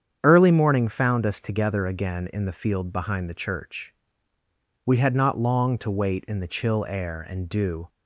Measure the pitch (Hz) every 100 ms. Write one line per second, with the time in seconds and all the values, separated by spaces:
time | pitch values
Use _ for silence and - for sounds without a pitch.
0 | _ _ 143 175 180 165 151 135 117 -
1 | 127 123 107 - - 101 107 101 92 92
2 | 95 90 90 104 95 - 110 95 90 90
3 | 85 98 87 85 - 87 - - - _
4 | _ _ _ _ _ _ _ _ - 123
5 | 135 127 135 - 117 123 127 120 110 98
6 | 101 95 - 104 90 - 117 110 98 98
7 | 87 80 80 95 87 104 98 82 85 _